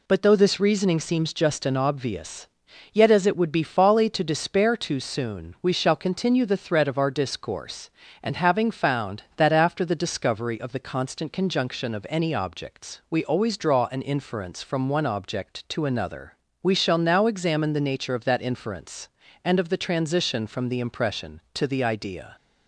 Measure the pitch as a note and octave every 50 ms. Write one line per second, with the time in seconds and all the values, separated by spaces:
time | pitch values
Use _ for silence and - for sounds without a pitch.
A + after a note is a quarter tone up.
0 | _ - F#3+ F#3 - G#3 G#3+ F#3 G3+ F#3+ - - G3+ G3+ G#3+ G3 G#3 F#3+ E3 D#3+
1 | - - E3+ D#3+ D#3+ D#3 - - E3 D3+ C#3+ - - C#3 C3 C3 C3 C#3+ D3 C#3
2 | B2 A#2+ G2 D#2+ D#2 - - - - _ _ _ _ _ - - - - _ G#3
3 | A3 A3 A3 G3+ F3+ G3+ - E3+ F3+ D#3 C#3+ E3 D#3 - - F#3 F#3 G3+ G#3+ A3+
4 | A3 A3 - - F3+ D3+ D3+ - - - - G3 G#3 A3+ A#3+ - - - D3+ C3
5 | - - - - C3 A2+ G#2 F2+ D#2+ E2+ F#2 _ - F3+ F3 - - F3 D#3+ -
6 | - F#3 F3+ - - A#3+ B3 B3+ B3 F#3+ G3+ F#3 - - F3+ D#3 D3 C#3 B2+ C#3
7 | C#3 C#3 C3 D3+ C#3 B2 - - - - G2 D#2+ C2 - - - - - _ _
8 | - - - - - - C#3+ - F3 F3 F3 G#3 A3+ A#3 - - - D3+ C3 A#2+
9 | G#2+ F#2+ G2 G#2 - _ _ - D#3 D3+ D#3+ D#3+ D#3+ E3+ - - F#3 D#3+ F3 D3
10 | F3+ - - - - C3 A2+ G2+ A#2 A#2+ A#2 G#2 A#2+ B2+ - C3 - - - C3
11 | C3 B2+ - - D#3+ C#3+ - - F#3+ F#3 - D3 B2+ B2+ - - - A#2+ A2 G#2
12 | G2 - D3+ E3 E3 E3 C#3+ A2 F#2+ F#2 E2+ - - C2+ _ _ - - - -
13 | _ _ E3 D#3+ - - D3 F3+ A3 A#3 G3+ - - D#3 C#3 B2+ A#2+ - C3 C3+
14 | C3 B2 C#3+ C#3+ - - - G#2+ F#2+ F2+ F2 - - - - C3+ C3 C3+ C#3 D3+
15 | D#3 B2+ G#2 G2+ G2 - - G2 F#2 _ _ - - _ - E3+ D3+ C#3 B2+ A#2
16 | F#2+ E2+ D2 C2+ C2+ D#2+ _ _ _ _ _ _ - F3+ F#3+ - - - E3+ E3
17 | E3+ E3 E3+ F#3+ G#3+ A#3 G#3+ F#3 F3 F3 D#3 D3+ D#3 D3+ D3+ D3 C#3+ C#3 C3+ C3
18 | - - B2+ A#2+ - C3+ B2 A#2 G#2 B2+ B2 - - A2+ G2 E2 - - - -
19 | - _ _ _ _ - - _ - F3 F#3 F#3 F3+ D#3+ F#3 F3 - - F3 E3
20 | E3 C#3+ E3 F3+ E3 - - A#2 A2 G#2+ - C3 B2+ A#2+ B2 B2 A#2+ A#2+ - -
21 | B2 G#2+ - - - D#2 D#2 - _ _ _ - D3+ C3 C#3 C3 B2+ A2+ A2+ G#2
22 | A2 G2+ F#2 D#2+ - - - _ _ _ _ _ _